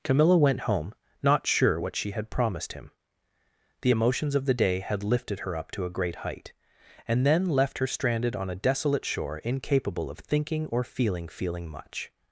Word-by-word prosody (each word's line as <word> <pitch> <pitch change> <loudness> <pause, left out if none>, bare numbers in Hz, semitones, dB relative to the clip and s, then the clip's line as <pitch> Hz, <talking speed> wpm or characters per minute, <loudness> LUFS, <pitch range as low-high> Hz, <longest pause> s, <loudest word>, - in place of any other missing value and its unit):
Camilla 155 +6 +6
went 145 -6 +5
home 100 -3 -1 0.3
not - - +4
sure - - +4
what - - -4
she 100 - -1
had 105 +1 -5
promised 115 -8 -1
him. - - -14 0.9
The 125 - +4
emotions 125 +5 +2
of 140 -1 +1
the 130 - +4
day 95 -6 +2
had 100 +1 -4
lifted 105 -2 -1
her 90 -3 -4
up 80 - -7
to 95 -3 -3
a 90 - -6
great 90 -2 -2
height, - - -8 0.5
and 125 +3 +2
then 165 +6 +5
left 135 -6 +1
her 130 - +1
stranded 120 -2 0
on 95 -1 -4
a 90 +2 -6
desolate 140 +2 +1
shore 75 - -3
incapable 135 - -1
of - - -13
thinking 155 +1 -1
or 120 +1 0
feeling 95 -10 -2
feeling 85 0 -5
much. 75 -1 -9
120 Hz, 190 wpm, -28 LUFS, 95-135 Hz, 0.9 s, Camilla